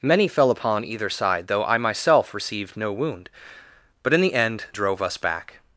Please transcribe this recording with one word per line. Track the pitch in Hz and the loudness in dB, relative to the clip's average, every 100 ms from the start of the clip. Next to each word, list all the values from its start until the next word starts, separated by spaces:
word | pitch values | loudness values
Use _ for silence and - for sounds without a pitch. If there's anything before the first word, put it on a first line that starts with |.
Many | 131 180 196 | 4 4 4
fell | - 135 | 4 4
upon | 113 117 107 | 4 0 0
either | 110 110 104 | -2 -6 -6
side, | - 98 90 90 | -2 0 0 0
though | 101 | -2
I | 92 117 | 0 0
myself | 117 104 - 147 - | 0 -2 4 4 4
received | 104 - 107 98 | -8 -8 -8 -8
no | - 107 | -6 -6
wound, | 101 156 92 90 - - - - - _ _ | -4 -6 -6 -16 -20 -20 -20 -20 -20 _ _
but | 143 | 0
in | 160 | 2
the | 185 | 2
end | 127 113 113 - | 2 0 -2 -10
drove | - 101 98 | -2 -2 0
us | 95 - | -4 -2
back. | 87 82 - - _ | -4 -4 -10 -20 _